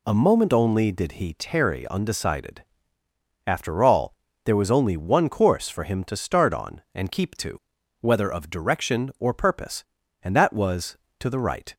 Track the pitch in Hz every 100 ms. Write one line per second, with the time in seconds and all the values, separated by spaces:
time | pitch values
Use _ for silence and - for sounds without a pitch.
0 | - 104 160 226 202 120 117 110 110 92
1 | 85 - 87 - - 165 123 64 62 98
2 | 107 104 95 73 - - _ _ _ _
3 | _ _ _ _ - 87 - 80 127 90
4 | 53 _ _ _ - 104 98 131 120 85
5 | 82 147 160 - 214 - - - 82 95
6 | 92 101 - 180 143 67 50 - _ -
7 | 98 - 180 - - - _ _ _ _
8 | 117 113 101 87 78 87 85 156 - 120
9 | 131 - 123 - 190 - - - _ _
10 | _ _ 92 110 190 107 98 90 - -
11 | _ _ 127 131 110 64 -